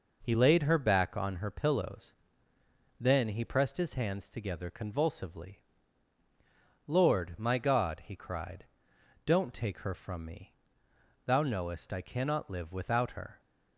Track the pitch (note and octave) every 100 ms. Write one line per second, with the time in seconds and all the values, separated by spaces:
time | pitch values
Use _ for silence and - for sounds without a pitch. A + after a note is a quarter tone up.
0 | _ _ - A2+ B2+ E3+ D3 D#3+ A#2+ F#2+
1 | F#2 G#2 G2 F#2 G#2 - D3+ B2+ E2+ -
2 | - _ _ _ _ _ _ _ _ _
3 | A#2+ C3+ A2 G#2+ A#2 C3+ C#3 - F3 C3+
4 | G#2+ G2 - - G2+ E2+ F2 - G#2+ A2+
5 | D#3+ - F2 F2 F2 G2+ _ _ _ _
6 | _ _ _ _ _ _ _ _ - E3
7 | F3 G2+ E2+ F2 A2+ B2 C#3 C3 F2 D#2
8 | - G2 - E2+ E2+ F2 - _ _ _
9 | _ _ - F3 C#3 - G#2+ F2+ G2 F2+
10 | - F2 E2 E2+ F#2 _ _ _ _ _
11 | _ _ - C3 D3+ G2+ F2 E2+ - F#2+
12 | - B2 C#3 D3+ - F2+ E2 F#2 F#2 A#2+
13 | B2 - F2+ - _ _ _